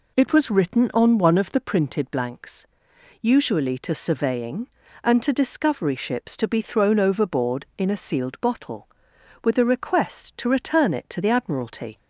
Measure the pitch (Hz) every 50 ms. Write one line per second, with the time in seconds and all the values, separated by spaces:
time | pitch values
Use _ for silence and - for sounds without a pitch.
0 | _ _ _ - 262 - - 302 277 - 214 190 180 - - 233 247 - - 226
1 | 233 233 233 214 180 165 170 185 196 - - 262 _ - - 180 151 135 - 147
2 | 139 _ - 135 123 123 123 - - - - - - _ _ _ _ _ _ _
3 | - - - _ - 220 262 285 277 - 220 160 139 127 131 127 - - 160 -
4 | - - 156 131 147 131 127 123 117 117 165 196 247 _ _ _ _ _ - -
5 | - 240 240 240 - - 254 - 269 - - - - - - - 180 147 135 -
6 | - - 135 120 _ - - - 220 190 226 220 214 - - 220 202 202 214 214
7 | 196 190 190 208 214 180 - 135 120 120 123 139 - _ _ - 190 185 202 196
8 | - - - 135 127 127 - _ - 240 240 - - - 117 101 - _ _ _
9 | _ _ _ _ _ _ - _ - 226 233 254 240 240 254 - - - - 339
10 | 208 - - - - - _ - - 240 262 254 - - - 320 294 202 143 -
11 | - _ - 180 170 208 233 247 _ - 151 131 120 113 - - 127 110 110 _
12 | _